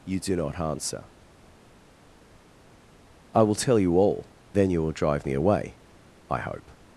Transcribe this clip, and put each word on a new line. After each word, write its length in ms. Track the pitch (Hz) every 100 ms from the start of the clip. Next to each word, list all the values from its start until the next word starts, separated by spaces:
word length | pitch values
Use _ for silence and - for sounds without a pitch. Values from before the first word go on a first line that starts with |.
you 140 | - 95
do 160 | 98
not 240 | 90 73 73
answer. 460 | 80 69 - 50 - - - - - - - - - - - - - - - - - - - - - - -
I 100 | 107
will 120 | 107
tell 240 | 104 - 113
you 180 | 92 85
all, 340 | 98 - - - -
then 160 | 101 95
you 120 | 85
will 100 | 80
drive 340 | 76 80 73
me 100 | 71
away, 440 | 67 87 92 - - - - - - -
I 100 | 64
hope." 320 | - - - - -